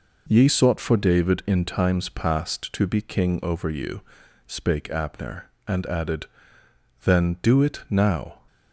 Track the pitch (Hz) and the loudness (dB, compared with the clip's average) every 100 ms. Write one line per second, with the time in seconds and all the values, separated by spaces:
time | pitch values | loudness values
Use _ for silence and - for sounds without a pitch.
0 | _ _ - 110 139 - 127 - - 113 | _ _ 2 4 4 4 2 2 0 2
1 | 98 87 87 92 - 92 87 - 92 92 | 4 2 2 0 0 0 0 -2 0 0
2 | - - 90 78 82 - - - 95 107 | -4 -4 -2 -2 -4 -10 -10 -4 -2 -2
3 | - - 90 90 87 85 82 76 52 - | -4 -2 0 0 -2 -4 -4 -4 -8 -10
4 | _ - _ _ _ - - 76 - 80 | _ -20 _ _ _ -6 -2 -2 -4 -6
5 | 78 - 58 90 - _ - 92 - 85 | -6 -8 -12 -12 -16 _ -6 -4 -2 -4
6 | 80 78 - _ _ _ _ _ _ _ | -4 -6 -8 _ _ _ _ _ _ _
7 | - 90 87 85 113 135 143 - - 98 | 2 4 2 0 2 4 2 -4 -2 0
8 | 104 82 - - _ _ _ | 2 0 -6 -18 _ _ _